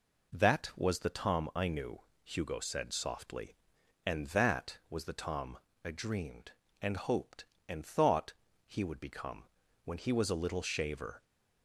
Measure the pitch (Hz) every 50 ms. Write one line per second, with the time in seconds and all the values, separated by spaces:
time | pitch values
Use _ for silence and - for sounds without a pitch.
0 | _ _ _ _ _ _ - 87 101 104 - - - - - - - 92 90 -
1 | - 87 - - - 107 90 82 78 - _ 87 92 87 80 73 65 62 53 -
2 | _ _ _ _ _ - - - 80 69 67 58 - - - 65 57 57 - -
3 | - 67 60 - - - 62 62 53 53 - _ _ _ _ _ _ _ _ _
4 | _ 95 85 78 71 69 82 101 117 120 80 64 - - - - _ _ - 80
5 | - - 78 - - 85 78 71 67 64 64 - _ _ _ _ - 87 80 78
6 | - 110 110 98 85 67 62 58 - - - _ _ _ _ _ - 101 101 92
7 | - - 123 90 - _ - - - _ _ _ _ - 87 80 76 - - -
8 | 156 143 87 78 - - - _ _ _ _ _ _ _ - 117 101 82 78 71
9 | - 71 - - - 65 57 52 - _ _ _ _ _ _ _ _ - 85 87
10 | - 123 123 117 107 95 92 82 85 85 87 90 85 - - - 78 76 73 69
11 | - 53 - - _ _ _ _ _ _ _ _